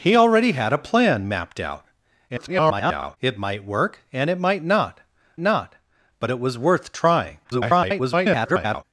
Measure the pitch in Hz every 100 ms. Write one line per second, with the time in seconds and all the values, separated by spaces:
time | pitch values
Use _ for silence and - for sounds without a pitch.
0 | 170 233 233 220 240 139 110 139 - 226
1 | 233 120 98 98 85 - 80 71 _ _
2 | _ _ _ 123 - 180 156 101 - 71
3 | - - 131 101 101 104 101 101 196 -
4 | _ 131 147 180 180 196 160 208 - -
5 | _ _ _ - 185 190 87 _ _ _
6 | _ _ 117 127 127 120 147 180 - -
7 | 165 165 82 73 _ 123 - 175 185 202
8 | 131 170 185 143 110 170 104 82 -